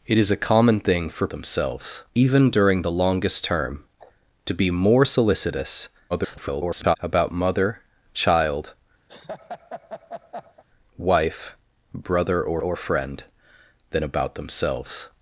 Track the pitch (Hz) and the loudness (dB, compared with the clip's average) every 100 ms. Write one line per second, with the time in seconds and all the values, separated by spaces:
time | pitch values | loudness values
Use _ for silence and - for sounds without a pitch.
0 | - 110 104 101 - 110 117 107 - 87 | 2 2 4 0 2 4 6 4 2 0
1 | 80 - 95 76 - - 71 - - - | -2 -4 -6 -4 -4 -2 -2 -4 -10 -14
2 | - 117 131 139 131 110 98 92 85 85 | -4 2 4 6 4 4 4 2 0 0
3 | 92 92 92 - - 85 65 69 _ _ | 2 2 0 -2 -2 -2 -2 -8 _ _
4 | - _ _ _ - 85 92 87 98 123 | -20 _ _ _ -8 -2 0 2 4 4
5 | 139 - 110 82 85 69 - - - _ | 4 4 2 2 -2 -4 -4 -4 -6 _
6 | _ 85 - - - 71 87 82 92 82 | _ -4 -4 -6 -6 -4 -4 -2 0 0
7 | 85 85 82 87 90 95 95 113 _ _ | 0 0 0 0 0 0 -2 -2 _ _
8 | _ - - 82 78 73 - _ _ _ | _ -2 2 4 2 -2 -8 _ _ _
9 | _ - - - - 311 _ 233 _ 220 | _ -20 -16 -16 -14 -18 _ -18 _ -20
10 | _ 226 _ 220 _ _ _ _ _ - | _ -18 _ -18 _ _ _ _ _ -6
11 | 90 87 80 - - - _ _ _ 90 | 2 2 2 -4 -18 -20 _ _ _ -14
12 | - 90 87 87 - 82 85 85 - 80 | -2 0 2 0 -2 -2 -4 -6 -2 -2
13 | 67 67 - _ _ _ _ _ _ 80 | -2 -10 -16 _ _ _ _ _ _ -4
14 | 76 71 67 - 76 - 80 64 67 - | -2 -4 -4 -6 -6 -2 -2 -4 -8 -14
15 | - _ | -14 _